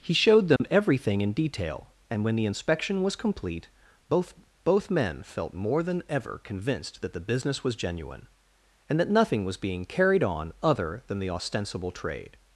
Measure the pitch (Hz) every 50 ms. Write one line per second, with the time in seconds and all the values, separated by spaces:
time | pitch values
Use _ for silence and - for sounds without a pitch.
0 | - - 165 - - 226 214 220 196 165 139 - - - 160 202 208 202 143 127
1 | - 113 101 101 101 104 104 - 160 151 - - 90 80 71 - - - _ _
2 | _ _ 113 107 104 113 113 113 110 104 98 - - - 160 156 - - 196 190
3 | 185 196 - - - 214 196 - - 90 82 85 - - _ _ - - _ _
4 | _ _ 160 180 175 - - - - _ _ _ _ 165 185 202 - - 190 165
5 | 120 90 73 64 - - - - 85 - - 87 101 107 135 160 170 180 180 180
6 | - - 156 135 - - - - _ - 107 90 98 131 131 73 - - - -
7 | - 95 - 90 85 104 120 131 - 143 135 - - 131 113 - - 90 87 85
8 | 78 65 65 58 - - _ _ _ _ _ _ _ _ _ _ _ _ 139 160
9 | 175 - 208 220 220 - 135 107 95 92 95 - - 98 92 90 90 - - 180
10 | 185 190 190 190 135 101 85 76 78 82 - - - 160 143 - 90 78 82 120
11 | - - 101 101 95 92 87 90 - - - 110 101 - - 90 90 90 - -
12 | - 85 71 58 50 50 - _ _ _ _